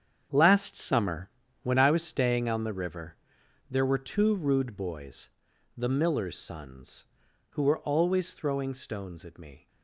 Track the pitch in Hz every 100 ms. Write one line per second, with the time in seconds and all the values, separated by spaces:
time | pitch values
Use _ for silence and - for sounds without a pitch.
0 | _ _ _ 139 165 196 - - - 123
1 | 98 80 92 _ _ _ 127 127 139 160
2 | - - 123 120 120 113 113 95 90 85
3 | 82 _ _ _ _ _ _ 131 135 135
4 | 131 - 214 202 147 135 127 98 92 78
5 | 69 - - _ _ _ _ - 123 135
6 | 170 139 92 - - 80 69 65 64 -
7 | _ _ _ _ _ - 139 156 143 147
8 | 175 185 175 - 143 139 135 127 - 104
9 | 95 82 85 87 78 69 _ _